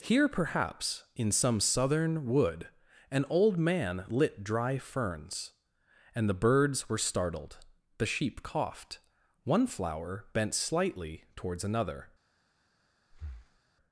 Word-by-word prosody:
Here 275 +7 +5
perhaps 175 - -2
in 110 -4 -1
some 110 +2 +4
southern 150 +8 +3
wood 100 - +1 0.4
an 135 0 +2
old 180 +6 +4
man 160 - 0
lit 115 -3 +1
dry 120 +5 -1
ferns 100 - -6 0.6
and 110 -3 +1
the 100 -2 -1
birds 135 +3 +4
were 110 - -1
startled. 85 -7 -2 0.4
The - - +1
sheep - - -2
coughed; - - -5 0.5
one 255 +2 +3
flower 90 - -6
bent 110 -1 0
slightly 160 - -1
towards 90 -1 -6
another. 100 - -3
115 Hz, 110 wpm, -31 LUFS, 95-155 Hz, 0.6 s, Here